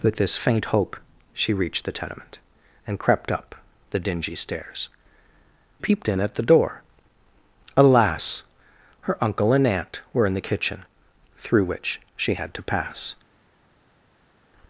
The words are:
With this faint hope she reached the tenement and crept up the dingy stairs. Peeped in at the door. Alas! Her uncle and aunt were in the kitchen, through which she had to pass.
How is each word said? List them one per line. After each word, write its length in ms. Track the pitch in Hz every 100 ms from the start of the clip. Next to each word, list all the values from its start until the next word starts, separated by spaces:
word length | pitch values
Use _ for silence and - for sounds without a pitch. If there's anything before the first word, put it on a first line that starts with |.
With 120 | 113
this 200 | - 98
faint 300 | - - 110
hope 320 | - 110 92 - - _ _
she 220 | - -
reached 320 | 98 85 -
the 60 | -
tenement 480 | - 87 - - - _ _ _ _ -
and 120 | 101
crept 320 | - 113 -
up 240 | - - - _ _ _
the 80 | 98
dingy 360 | 92 87 80
stairs. 540 | 85 - 82 - - - _ _ _ _ _ _ _ _ _
Peeped 320 | - 104 -
in 120 | 95
at 140 | 104
the 80 | -
door. 400 | 131 160 90 - _ _ _ _ _ _ _ _ - -
Alas! 680 | 139 127 101 76 - - - _ _ _ _ _
Her 220 | - -
uncle 300 | 117 - 107
and 140 | 135 131
aunt 340 | 95 - - -
were 140 | 123 104
in 80 |
the 60 | 95
kitchen, 460 | - 101 - 92 - _ _ _ _ _
through 280 | - 113
which 360 | 90 87 - - _
she 200 | - -
had 180 | 92 82
to 100 | -
pass. 520 | - 90 - - - - _ _ _ _ _ _ _ _ _ _ _ _ _ _